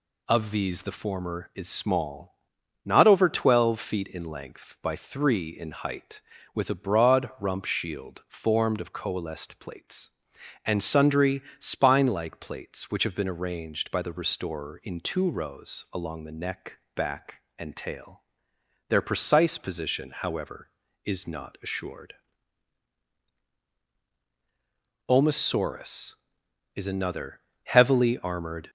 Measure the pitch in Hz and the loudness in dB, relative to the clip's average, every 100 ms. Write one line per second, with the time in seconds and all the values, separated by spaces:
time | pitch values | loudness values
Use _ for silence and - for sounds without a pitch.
0 | _ _ - 117 107 104 95 85 - - | _ _ 0 0 0 -2 -2 -2 -6 -6
1 | 107 95 90 85 87 - 90 - 107 90 | -6 -4 -4 -8 -10 -8 -4 -2 0 0
2 | 73 71 82 _ _ _ _ _ 98 104 | -2 -10 -18 _ _ _ _ _ 4 8
3 | 190 190 180 - 131 120 117 113 - 107 | 8 8 4 4 4 6 4 0 -4 -4
4 | 98 90 82 76 67 - - - 82 80 | -4 -8 -8 -8 -12 -18 -20 -8 -6 -6
5 | - 131 143 107 80 - 80 - 71 65 | -10 0 2 2 -2 -8 -10 -6 -6 -6
6 | _ - _ - - - 101 95 98 107 | _ -20 _ -20 -8 -4 -4 -4 2 4
7 | 123 131 127 - 98 95 - - 85 71 | 6 6 2 -4 -4 -2 -4 -4 -4 -8
8 | 65 - _ - 113 110 113 107 87 - | -10 -18 _ -4 2 2 2 0 -4 -6
9 | 104 92 82 80 - - - - _ - | -6 -4 -6 -8 -12 -14 -16 -16 _ -14
10 | - _ _ _ - - - 104 - 143 | -14 _ _ _ -20 -8 -2 2 4 4
11 | 143 139 139 135 - - - - 131 135 | 4 4 2 0 -8 -6 -4 4 4 6
12 | 135 92 82 - - 69 - - - 104 | 4 0 -4 -10 -10 -10 -8 -8 -4 -2
13 | 110 92 95 85 90 87 80 76 - 90 | -2 -2 -4 -2 -4 -4 -8 -8 -4 -4
14 | 87 85 85 - 87 78 73 85 107 87 | -4 -4 -4 -4 -4 -6 -8 -12 -8 -6
15 | - 185 185 107 76 69 71 - - 90 | -4 0 0 -2 -6 -8 -10 -12 -8 -6
16 | 85 80 78 80 90 92 - - _ - | -6 -8 -10 -6 -6 -6 -14 -20 _ -4
17 | 78 71 - - _ - 78 - 90 69 | -4 -4 -14 -20 _ -12 -10 -8 -8 -10
18 | - - _ _ _ _ _ _ _ 107 | -14 -20 _ _ _ _ _ _ _ 0
19 | - 107 - 156 165 - - 85 78 - | 2 -2 4 6 4 0 -6 -6 -4 -6
20 | 67 - 90 82 76 - - _ _ _ | -8 -6 -4 -4 -8 -14 -18 _ _ _
21 | - 95 - 78 69 - - - 76 67 | -6 -4 -4 -8 -10 -12 -10 -8 -8 -12
22 | 78 - _ _ _ _ _ _ _ _ | -18 -20 _ _ _ _ _ _ _ _
23 | _ _ _ _ _ _ _ _ _ _ | _ _ _ _ _ _ _ _ _ _
24 | _ _ _ _ _ _ _ _ _ _ | _ _ _ _ _ _ _ _ _ _
25 | - 127 151 - - 110 90 - - - | 4 4 6 2 0 0 -2 -4 -8 -8
26 | - - _ _ _ _ _ - 95 95 | -10 -16 _ _ _ _ _ -8 -4 -2
27 | 92 80 69 - _ _ - 131 123 127 | -2 -4 -10 -14 _ _ 6 6 8 6
28 | 120 123 90 87 82 82 80 | 4 0 -4 -4 -4 -8 -10